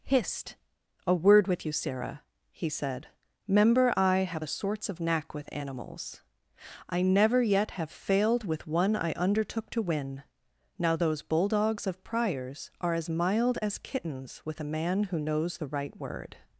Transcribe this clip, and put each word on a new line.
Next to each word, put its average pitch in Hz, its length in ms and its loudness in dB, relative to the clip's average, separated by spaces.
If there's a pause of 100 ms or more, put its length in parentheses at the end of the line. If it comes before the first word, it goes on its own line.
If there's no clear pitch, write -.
"Hist! - 520 0 (500)
A 175 80 4
word 196 340 8
with 180 180 -2
you, 156 60 -2
Sarah!" 131 520 -4 (280)
he - 180 -4
said. 135 380 -4 (400)
"'Member 226 500 4
I 190 220 4
have 170 240 -2
a 151 60 -6
sorts - 420 -4
of 170 100 -8
knack 165 340 -2
with 147 180 -8
animals. - 720 -8 (680)
I 180 120 0
never 202 400 6
yet 208 300 2
have 156 200 -4
failed 214 540 0
with 160 220 -4
one 180 280 2
I 165 180 -2
undertook 208 580 -2
to 233 100 0
win. 139 420 -2 (560)
Now 165 160 2
those 156 260 0
bulldogs 208 680 0
of - 160 -4
Pryors' 147 760 -4
are 170 140 0
as 165 160 -2
mild 202 520 2
as 208 160 -2
kittens 135 680 -6
with 156 160 -6
a 151 40 -4
man 165 400 0
who 180 140 -2
knows 156 400 -2
the 147 80 -4
right 143 300 -6
word. 120 400 -8 (240)